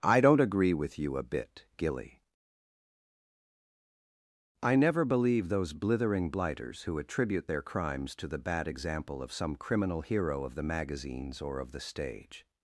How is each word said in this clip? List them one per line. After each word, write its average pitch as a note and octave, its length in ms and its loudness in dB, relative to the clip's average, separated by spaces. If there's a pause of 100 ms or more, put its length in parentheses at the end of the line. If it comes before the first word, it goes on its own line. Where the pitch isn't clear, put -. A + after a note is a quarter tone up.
"I A2+ 160 6
don't C#3+ 220 8
agree F#2+ 320 4
with D2 240 -2
you C#2+ 180 -2
a C2+ 60 -2
bit, B1+ 440 -8 (120)
Gilly. C2+ 460 -4 (2250)
I B2+ 140 2
never D#3 300 4
believe B2 460 2
those F#2+ 220 0
blithering G2+ 580 2
blighters C#2+ 520 -4
who D#2+ 160 -4
attribute G2 500 -2
their D2+ 160 -2
crimes C#2 540 -4
to - 120 -10
the D2+ 100 -6
bad E2 300 -2
example D2+ 540 -6
of B1+ 100 -10
some D#2 240 -4
criminal F#2 440 -2
hero D#2 460 -2
of C2 100 -10
the D2+ 80 -4
magazines C#2 800 -6
or C#2 180 -6
of C2 120 -10
the C#2+ 100 -10
stage. - 640 -10 (180)